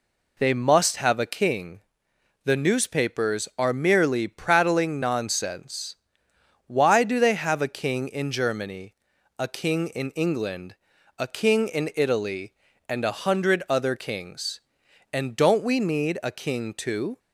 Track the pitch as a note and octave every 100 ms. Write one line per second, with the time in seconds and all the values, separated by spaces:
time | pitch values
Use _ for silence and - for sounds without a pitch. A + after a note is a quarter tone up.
0 | _ _ _ _ C3 B2+ B2+ D#3+ E3+ -
1 | C3 A#2 A#2 - F#3+ A2 F2 F#2+ _ _
2 | _ _ _ _ C3+ C3+ D3+ B3 - D#3+
3 | A#2 - A2 G#2+ - - B2+ B2+ E3 G3
4 | D#3 B2 A2+ - - E3+ F3 E3 E3 D3
5 | B2+ B2 A#2 - G2 F2+ - - - -
6 | _ _ _ _ _ _ _ B2+ D3+ G#3+
7 | A3+ B3 A#3 G3 D#3+ D#3 C#3 - C#3+ B2+
8 | C3 C#3+ C#3+ B2+ B2 A2 G2+ F#2+ F#2+ _
9 | _ _ _ - B2+ - E3 D#3+ E3 -
10 | C3+ - E3+ C#3 G#2 F2+ F2+ - _ _
11 | _ - B2+ - A3 A3 A3 D#3 D3+ D3+
12 | C#3 A#2 G#2 F#2+ G2 _ _ _ - B2
13 | A2+ - F#3+ F#3+ F#3+ F#3 - C3+ C3 B2+
14 | - G2+ F2+ G2+ - - _ _ _ _
15 | _ C3+ C3+ A#2 D3+ G#3+ A3 B3+ F#3+ D3+
16 | D3+ E3+ B2 - D#3 B2 A2+ - - G#2+
17 | D3+ B3+ _